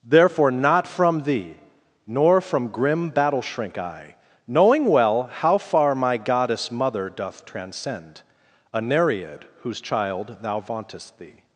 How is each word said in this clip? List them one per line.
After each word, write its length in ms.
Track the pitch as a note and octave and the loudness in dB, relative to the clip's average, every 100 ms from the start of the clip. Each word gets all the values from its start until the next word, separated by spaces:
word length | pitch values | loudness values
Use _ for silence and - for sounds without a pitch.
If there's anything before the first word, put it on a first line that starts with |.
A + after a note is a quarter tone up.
Therefore 460 | A#2 D#3 F3 F3 C#3+ | 6 6 6 4 2
not 380 | B2+ C#3+ F3 E3+ | 4 2 2 0
from 340 | - F3 E3 | 0 2 2
thee 340 | C#3+ C3 E2+ D#2 - _ _ _ - | -2 -2 -4 -18 -20 _ _ _ -8
Nor 340 | A#2+ D#3+ F#3 | 2 4 4
from 280 | F#3 D3 A#2+ | 2 -4 -2
grim 400 | G#2 C#3 D#3+ E3+ | -2 0 0 -2
battle 340 | C#3+ C#3+ C#3 | 0 0 0
shrink 340 | - - G#2 - | -4 -8 -8 -8
I, 380 | F2 D#2+ D2+ _ _ _ - | -10 -12 -18 _ _ _ -2
knowing 380 | C3+ G3+ D4 | 4 4 4
well 440 | C4 C#3+ A2+ A2+ B2+ | 4 4 4 2 -4
How 260 | - E3 G3 | -2 0 0
far 360 | - E3+ D3 | 2 2 2
my 240 | C3+ B2+ A#2+ | 0 0 -2
goddess 540 | G#2+ B2 B2 A2+ - | 0 0 0 -2 -4
mother 380 | A#2+ C3 A2 F#2+ | -4 -4 -2 -8
doth 360 | F#2 G2 - | -8 -12 -12
transcend 800 | - G#2 F#2 - C#3+ G#2+ D#2+ D2+ _ _ _ _ _ | -14 -12 -12 -10 -10 -10 -12 -20 _ _ _ _ _
A 80 | A2+ | -6
Nereid, 640 | A2+ D3 E3+ G#2 D#2+ D2 - _ | -2 0 0 -2 -6 -14 -20 _
whose 180 | B2 G#2+ | -10 -10
child 580 | - A#2+ G2 F#2+ G#2 G2+ | -6 -4 -2 -4 -8 -10
thou 200 | A2 G#2+ | -6 -6
vauntest 560 | G2+ A2+ G#2 - - _ | -6 -10 -10 -18 -20 _
thee. 200 | E2 - _ | -20 -20 _